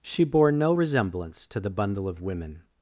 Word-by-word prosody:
She 170 - +1
bore 150 -1 +5
no 155 +3 +3
resemblance 110 - -1
to 115 - -6
the 105 0 -5
bundle 100 0 -3
of 90 -2 -8
women. 85 -4 -8
100 Hz, 190 wpm, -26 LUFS, 90-150 Hz, -, bore